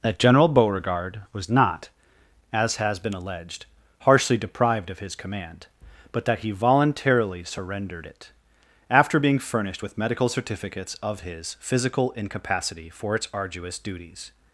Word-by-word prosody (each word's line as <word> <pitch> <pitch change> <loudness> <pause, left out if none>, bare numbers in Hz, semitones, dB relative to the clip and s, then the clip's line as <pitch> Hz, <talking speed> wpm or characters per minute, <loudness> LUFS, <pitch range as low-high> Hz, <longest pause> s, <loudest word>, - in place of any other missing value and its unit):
That 115 -1 0
General 130 +7 +8
Beauregard 95 - +1
was 100 -4 -8
not, - - +3 0.6
as 115 +1 +1
has 105 -2 -1
been 105 +3 -5
alleged, 90 -3 -10 0.3
harshly 135 -1 +6
deprived 110 -2 0
of 95 - -10
his 100 -3 -9
command, 90 -5 -11 0.4
but - - -4
that - - +1
he 110 - -5
voluntarily 125 -4 +3
surrendered 95 -3 -8
it, - - -18 0.6
after 145 +2 +6
being 140 -2 +4
furnished 110 -5 -4
with 100 -2 -10
medical 120 +3 0
certificates 105 -6 -6
of 105 -1 -5
his 85 -2 -9
physical 130 0 0
incapacity 90 -5 -5
for 105 +6 -5
its 110 0 -2
arduous 90 -3 -7
duties. 90 -3 -12
105 Hz, 140 wpm, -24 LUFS, 95-120 Hz, 0.6 s, General